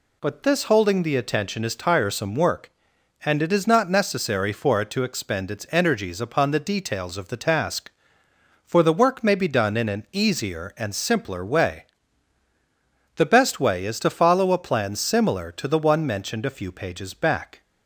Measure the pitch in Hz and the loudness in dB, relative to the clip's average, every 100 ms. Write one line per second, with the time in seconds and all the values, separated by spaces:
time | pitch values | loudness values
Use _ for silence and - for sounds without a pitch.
0 | _ _ 147 139 269 277 - 220 208 196 | _ _ -6 -2 -2 0 4 4 4 0
1 | 160 135 117 113 101 117 113 - - 170 | 0 -2 0 -2 -2 -4 -6 -2 0 2
2 | 101 - 101 117 170 98 - _ _ _ | 0 -4 -6 0 0 -2 -10 _ _ _
3 | _ _ 151 147 160 202 190 226 185 190 | _ _ -4 -2 0 -2 4 2 4 0
4 | 190 127 - 98 101 104 147 104 107 135 | 0 -6 -2 -2 -2 0 2 2 0 -4
5 | 127 - - 101 92 104 - 165 175 117 | -4 -6 -6 -6 -4 -10 -2 0 2 0
6 | 95 87 113 - 143 147 147 202 - 98 | -4 -8 -4 0 0 0 -2 -6 -4 -6
7 | 90 95 92 120 - 160 92 - - _ | -6 -10 -10 -6 -2 -2 -2 -8 -12 _
8 | _ _ _ _ _ _ _ 170 165 165 | _ _ _ _ _ _ _ 4 4 4
9 | 254 254 214 202 185 135 107 110 110 101 | 2 4 0 0 2 2 2 0 -2 -4
10 | - 98 151 - 104 82 90 - 107 - | -6 -2 0 0 -4 -8 -12 -8 -8 -6
11 | - 233 - 90 95 151 123 80 _ _ | 0 0 0 -8 -2 0 0 -2 _ _
12 | _ _ _ _ _ _ _ _ _ _ | _ _ _ _ _ _ _ _ _ _
13 | _ - 156 254 254 - 127 90 98 110 | _ -2 4 6 4 0 0 0 -4 -2
14 | 165 - 170 180 185 180 - 120 101 101 | -4 4 4 4 2 0 0 -2 -2 -4
15 | - 226 202 95 85 - 139 160 156 156 | 0 2 2 -2 -8 -8 -2 2 4 2
16 | 151 98 - 110 131 - 95 - 95 87 | 0 -4 -4 -6 -6 -6 -10 -8 -10 -10
17 | 95 - 165 113 - - _ _ | -12 -2 0 0 -6 -20 _ _